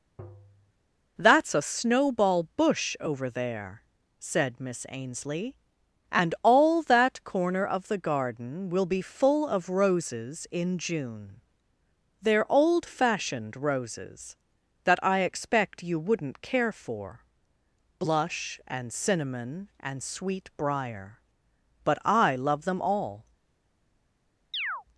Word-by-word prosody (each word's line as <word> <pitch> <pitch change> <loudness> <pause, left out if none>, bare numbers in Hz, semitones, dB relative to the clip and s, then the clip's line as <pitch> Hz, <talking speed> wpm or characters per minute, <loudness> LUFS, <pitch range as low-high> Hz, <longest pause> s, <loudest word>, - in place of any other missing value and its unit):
"That's - - +7
a 145 - +2
snowball 235 - +2
bush 300 -2 +2
over 135 -4 -4
there," 115 -5 -7 0.4
said 125 -1 -1
Miss 125 -2 -9
Ainslie, 140 - -7 0.5
"and 175 -3 +2
all 310 +8 +7
that 255 -1 +5
corner 185 +1 -1
of 190 -1 -4
the 215 - -2
garden 140 - -4
will 190 +2 +1
be 185 +1 -1
full 290 +8 +2
of 190 -6 -2
roses 170 -8 -1
in 175 +1 -2
June. 120 - -7 0.8
They're 215 0 +3
old 325 +5 +5
fashioned 150 - -1
roses, 130 -5 -6 0.5
that 180 0 +4
I 190 0 +3
expect 200 +2 0
you 175 -1 -3
wouldn't 155 - -3
care 240 -4 0
for 100 - -12 0.7
blush 160 -1 -2
and 125 -3 -7
cinnamon 150 - -3
and 135 -3 -8
sweet 190 0 -6
briar 125 -8 -5 0.6
but - - +2
I 135 - +5
love 145 +3 -2
them 185 0 -2
all. 175 - -3
170 Hz, 110 wpm, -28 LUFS, 130-200 Hz, 0.8 s, That's